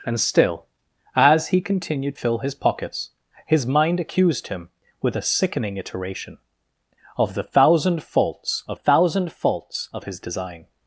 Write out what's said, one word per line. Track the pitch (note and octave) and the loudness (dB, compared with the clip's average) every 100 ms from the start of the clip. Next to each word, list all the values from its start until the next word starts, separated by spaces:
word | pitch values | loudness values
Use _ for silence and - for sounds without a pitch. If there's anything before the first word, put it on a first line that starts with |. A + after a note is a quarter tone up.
And | - A#2 | -4 -4
still, | - - G#2 E2+ _ _ _ _ _ | 2 4 2 0 _ _ _ _ _
as | - C#3 D#3+ - | 4 6 6 2
he | F#3 | -2
continued | F#3 G3 - C#3+ C#3 | 0 -4 -2 -4 -4
fill | - B2 A#2 | -2 -2 -2
his | C3+ | -4
pockets, | - B2+ - F2 - - _ _ - - | -2 -2 -2 -8 -10 -14 _ _ -20 0
his | D#3 A#2+ | 0 2
mind | C#3+ D#3+ F3 | 0 2 -2
accused | - - F3+ C#3 - | -2 2 2 2 -6
him | F#2 E2 _ _ _ | -10 -10 _ _ _
with | B2+ A2 | -2 -2
a | |
sickening | - - F#3 D3+ G#2+ G2 | -4 -2 -2 -2 -4 -6
iteration, | - F#2 F#2 F#2+ - - _ _ _ _ _ _ - - | -8 -6 -6 -8 -12 -16 _ _ _ _ _ _ -14 -2
of | G#2 | -2
the | G2 | -2
thousand | - C#3 C#3+ E3 F3+ E3+ | 0 4 4 4 2 -4
faults | - - F#2 - - - - | -2 0 0 -4 -10 -10 -8
of | |
thousand | G2+ - C#3+ F3 F#3+ F3 | -4 2 4 2 0 -4
faults | - C#3 F2+ _ - - | -2 -2 -2 _ -14 -10
of | G#2+ | -10
his | G2+ F2+ | -10 -10
design. | - F#2 F#2 E2+ E2+ _ | -8 -6 -8 -12 -20 _